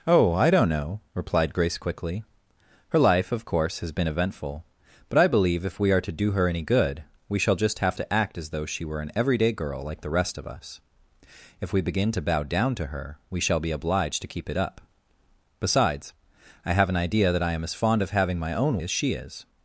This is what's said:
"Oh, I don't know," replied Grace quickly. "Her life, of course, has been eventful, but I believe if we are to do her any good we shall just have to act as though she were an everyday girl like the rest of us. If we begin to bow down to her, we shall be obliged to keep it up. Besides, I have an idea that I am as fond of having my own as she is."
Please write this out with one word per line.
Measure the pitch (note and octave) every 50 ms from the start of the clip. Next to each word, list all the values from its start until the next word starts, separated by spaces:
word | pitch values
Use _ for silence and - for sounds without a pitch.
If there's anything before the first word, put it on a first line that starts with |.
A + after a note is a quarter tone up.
| _
"Oh, | E3 F3 E3 A#2 F2+ E2+
I | F#2 A#2 D#3+
don't | F#3 F3 - E2+
know," | D#2 D2 D2 D2+ G2 G#2+ _ _ _
replied | F2+ F2 - - E2 D#2+ D2+ -
Grace | - E2+ E2+ -
quickly. | - - F2 E2 - - E2 F2 G#2+ G#2+ _ _ _ _ _ _ _ _ _ _ _ _ _
"Her | -
life, | D#3+ C3+ G#2 F2+ F2+ F#2 -
of | B2 A2+ -
course, | - - E2 D#2 E2 - -
has | F2 E2
been | D2+ - E2+
eventful, | E2 D2+ D#2+ F2+ F#2+ - - - C#2+ D2 D#2 - _ _ _ _ _ - - - _
but | - D3
I | F3
believe | F3 C3+ G#2+ F#2 F2+ E2+ E2+ F2
if | F#2+ - -
we | G2+ G2
are | F#2+ F#2
to | - -
do | E2 E2+ G#2 G#2+
her | G2+ G2 F2+
any | F2+ E2+ E2+ D#2+
good | - A#2 B2+ F#2 C#2 C#2 D#2 D2+ _ _ _ _ _
we | G#2
shall | G2 - A2+ G2
just | F2 G#2+ G#2 - -
have | G2+ F#2 -
to | - - - G2+
act | A2 G#2+ - -
as | F2 D#2 D2+
though | D#2 D2+ D2+
she | D#2 - - E2+
were | D#2 D2+ D2+
an | D2+ D2+ -
everyday | A2 A#2+ C#3 B2+ A2 A2 A#2
girl | A2 - D#2+ C#2+ C#2 C2 C#2
like | D2 E2+ -
the | - D2+
rest | D#2 F2 F2+ - -
of | - D2
us. | - - D#2+ - - - - _ _ _ _ _ _ _ _ - - - - - - _ _
If | - F2+ -
we | F#2+
begin | E2+ E2 D#2 F#2 G2+ A2+ A2
to | G2
bow | D2+ F2 D#2+ D2+ D2
down | C2+ D#2 F2+ A2+ C3+ B2+
to | - E2
her, | C#2+ C#2+ C#2 C#2 C#2 D2 _ _ _
we | F#2 F2+
shall | - - F2+ D#2+
be | D#2 D#2+
obliged | D#2 C#2+ E2+ E2 F2+ G2 E2+ D2+ - -
to | -
keep | - - F2 - -
it | D2+
up. | F2 F#2 - _ - - _ _ _ _ _ _ _ _ _ _ _ _ _ _ _
Besides, | G#2+ G2 - C#3 A#2+ E2 D2 C#2+ - - _ _ _ _ _ _ - - - - _
I | F2
have | F2 G2 G2 F#2
an | F#2
idea | F2 F2 E2+ F#2+ A2 G2+ F2+ F2
that | F2 F2
I | E2+
am | E2 D#2+ E2
as | - -
fond | - - A2 A2+ G#2+
of | G2 F2
having | G2+ G2+ F#2+ F2 F2+ E2+
my | E2 E2 D#2
own | E2+ B2+ D#3 B2+ F2
as | D2+ -
she | - - - C3+
is." | F#2 B1+ C2 - - - - _ _ _